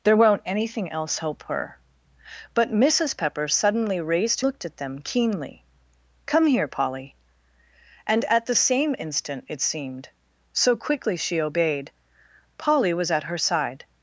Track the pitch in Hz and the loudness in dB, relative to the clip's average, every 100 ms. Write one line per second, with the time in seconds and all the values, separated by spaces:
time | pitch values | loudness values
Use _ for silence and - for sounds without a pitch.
0 | - 214 226 202 - 202 226 240 185 160 | 6 6 6 4 0 -4 -4 -6 -6 -6
1 | 156 - 160 151 - 139 - - _ _ | -4 -4 -4 -6 -6 -6 -6 -12 _ _
2 | _ _ - - - - 233 214 277 - | _ _ -20 -20 -4 0 2 4 4 2
3 | 311 - 151 - 147 - 208 226 220 180 | -2 -2 -4 -4 -2 2 2 2 -2 -2
4 | 156 170 226 - 269 - 165 - 135 135 | 0 0 0 0 -2 -2 -10 -8 -8 -8
5 | - 247 233 190 139 - _ _ _ _ | -4 0 0 -2 -6 -12 _ _ _ _
6 | _ _ - 320 320 247 147 - 131 131 | _ _ 0 4 4 4 0 -2 -2 -2
7 | 135 _ _ _ _ _ _ _ - - | -12 _ _ _ _ _ _ _ -20 -14
8 | - 220 - 233 240 233 - 254 302 269 | -2 0 2 0 2 0 2 2 0 -2
9 | 160 143 - 135 - 147 - 160 135 131 | -4 -6 -6 -10 -8 -6 -4 -4 -8 -10
10 | - _ _ _ _ - 254 233 - 294 | -14 _ _ _ _ 0 2 2 0 -2
11 | 240 175 - 165 151 160 165 143 139 _ | 0 -2 -2 -2 0 2 0 0 -6 _
12 | _ _ _ _ _ - - 302 190 170 | _ _ _ _ _ -6 2 2 2 0
13 | 170 156 147 175 - 170 131 135 - _ | 0 0 -2 -4 -2 0 -2 -6 -20 _